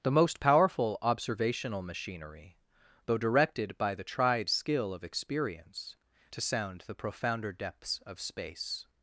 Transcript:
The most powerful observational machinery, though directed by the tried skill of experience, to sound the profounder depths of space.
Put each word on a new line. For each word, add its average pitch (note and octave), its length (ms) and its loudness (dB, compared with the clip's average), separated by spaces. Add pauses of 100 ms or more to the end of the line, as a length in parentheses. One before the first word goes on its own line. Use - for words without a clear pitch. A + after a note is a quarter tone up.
The C3 80 2
most D#3+ 280 6
powerful D3 640 6
observational A#2 800 0
machinery, E2 720 -10 (500)
though A2+ 100 2
directed A2+ 600 2
by G2+ 180 0
the F#2+ 100 -8
tried A#2+ 440 2
skill A#2+ 440 0
of F2 100 -8
experience, G2 920 -6 (340)
to - 100 -8
sound G2 460 -4
the - 80 -8
profounder A2 580 -4
depths - 540 -8
of F#2 120 -12
space. - 680 -8 (160)